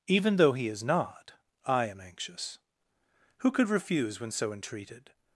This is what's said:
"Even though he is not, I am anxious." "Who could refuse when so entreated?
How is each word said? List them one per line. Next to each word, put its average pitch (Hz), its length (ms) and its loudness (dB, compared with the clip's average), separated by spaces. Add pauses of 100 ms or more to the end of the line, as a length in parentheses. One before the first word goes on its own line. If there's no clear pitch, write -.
"Even 202 300 4
though 151 160 8
he 123 140 -4
is 107 160 -6
not, 147 500 -2 (320)
I 127 220 2
am 98 140 -12
anxious." 87 560 -12 (800)
"Who 254 140 0
could 240 180 2
refuse 156 500 -2
when 113 120 -8
so 110 200 -2
entreated? 101 600 -12 (240)